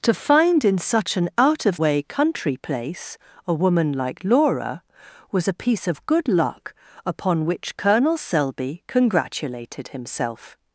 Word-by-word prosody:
To 230 - +3
find 315 0 +4
in 195 -2 +3
such 220 +4 0
an 175 -2 0
out 280 0 +4
of 185 -3 +2
way 150 -3 +1
country 280 - -1
place 135 +4 -7 0.3
a 170 - 0
woman 170 -3 +2
like 130 +3 -5
Laura 260 +10 +2 0.5
was 190 -2 -1
a 195 - +1
piece 230 +2 -2
of 170 -5 -3
good 315 -2 +1
luck 175 -7 0 0.3
upon 170 -5 -1
which 175 +1 -4
Colonel 240 - +3
Selby 140 - -3
congratulated 160 - -1
himself. 120 -2 -7
180 Hz, 145 wpm, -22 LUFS, 145-245 Hz, 0.5 s, find